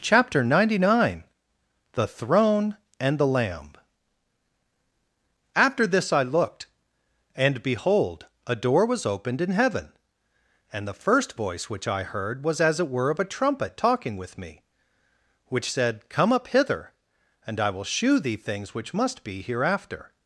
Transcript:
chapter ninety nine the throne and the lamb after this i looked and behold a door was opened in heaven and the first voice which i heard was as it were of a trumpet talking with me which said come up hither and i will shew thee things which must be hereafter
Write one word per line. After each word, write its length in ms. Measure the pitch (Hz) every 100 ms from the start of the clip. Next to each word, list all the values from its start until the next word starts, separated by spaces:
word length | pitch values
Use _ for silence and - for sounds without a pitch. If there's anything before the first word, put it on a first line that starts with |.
chapter 400 | - 220 247 147
ninety 500 | 120 156 214 214 185
nine 320 | 233 160 85 - _ _ _ _ _ _
the 160 | - 107
throne 680 | - 117 180 220 208 208 208 _ _
and 180 | 131 147
the 80 | 139
lamb 460 | 131 107 82 73 - _ _ _ _ _ _ _ _ _ _ _ _ _ _ _ _ _ 170
after 300 | 254 262 220
this 260 | 185 -
i 100 | 151
looked 440 | 127 156 147 - - _ _ _ _ _ _
and 260 | - 135 127
behold 680 | 135 117 180 202 104 82 - _ -
a 80 |
door 300 | 117 123 147
was 200 | 226 247
opened 360 | 110 101 123 127
in 80 | 180
heaven 420 | 190 254 131 78 _ _ _ _ _ _ _ _
and 160 | 104 101
the 60 |
first 400 | 95 - 262 -
voice 360 | - 104 87 -
which 160 | 101
i 180 | - 98
heard 420 | 95 104 98 127
was 160 | 151 151
as 180 | 160 156
it 80 | 160
were 240 | 123 127
of 80 | 156
a 80 | 190
trumpet 480 | - 269 277 101
talking 400 | - 233 254 127
with 220 | 101 90 -
me 260 | 87 82 _ _ _ _ _ _ _ _ _
which 220 | 123 -
said 400 | - 120 110 _
come 220 | - 185
up 140 | 247 -
hither 440 | 254 - 90 - _ _ _ _ _ -
and 120 | 107
i 120 | 104
will 180 | 92 101
shew 300 | - 247 285
thee 180 | 131 104
things 380 | - 101 101
which 180 | - -
must 300 | 190 254 -
be 180 | - 95
hereafter 720 | 92 120 143 196 - - - _